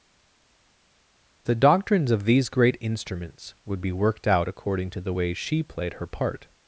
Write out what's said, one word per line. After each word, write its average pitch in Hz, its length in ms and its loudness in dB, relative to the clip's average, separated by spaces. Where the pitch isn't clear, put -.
The 120 80 2
doctrines 147 560 4
of 104 140 2
these 123 240 4
great 123 320 2
instruments 95 720 -8
would 98 160 -4
be 92 120 -2
worked 104 340 0
out 90 220 4
according 92 420 -4
to 95 100 -8
the 92 120 -4
way 90 240 0
she 156 280 -2
played 87 320 -6
her 87 120 -8
part. - 420 -6